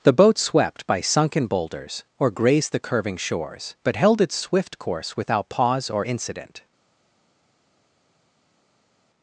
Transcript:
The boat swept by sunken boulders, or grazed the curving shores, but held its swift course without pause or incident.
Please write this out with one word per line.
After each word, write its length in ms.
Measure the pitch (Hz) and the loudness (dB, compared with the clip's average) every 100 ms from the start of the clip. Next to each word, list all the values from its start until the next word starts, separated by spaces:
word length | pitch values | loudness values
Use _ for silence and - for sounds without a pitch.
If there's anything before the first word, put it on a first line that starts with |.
The 100 | - | 6
boat 260 | 123 208 220 | 8 6 6
swept 480 | - 156 92 - - | 0 0 0 -4 -4
by 140 | 95 | -4
sunken 440 | - 151 156 165 | 0 0 2 0
boulders, 600 | 113 95 82 78 - - _ _ | -2 -2 -4 -10 -12 -16 _ _
or 140 | 135 | -2
grazed 400 | 95 117 151 147 | 2 2 2 0
the 80 | 131 | -6
curving 380 | - 120 101 90 | -4 -4 -4 -6
shores, 580 | - 95 73 - - - | -6 -6 -6 -12 -18 -6
but 140 | 131 104 | -4 2
held 240 | 190 220 | 4 4
its 160 | 180 - | 0 -2
swift 420 | - 185 - - | -2 -2 -2 -10
course 380 | - 82 - - | -6 -6 -6 -8
without 320 | 107 110 - | -2 -2 -2
pause 420 | - 123 131 - | 0 0 0 -4
or 140 | 104 | -4
incident. 640 | 104 123 - 90 - - _ _ _ _ _ _ _ _ _ _ _ _ _ _ _ _ _ _ _ _ _ _ _ _ _ _ | -4 -6 -8 -12 -14 -20 _ _ _ _ _ _ _ _ _ _ _ _ _ _ _ _ _ _ _ _ _ _ _ _ _ _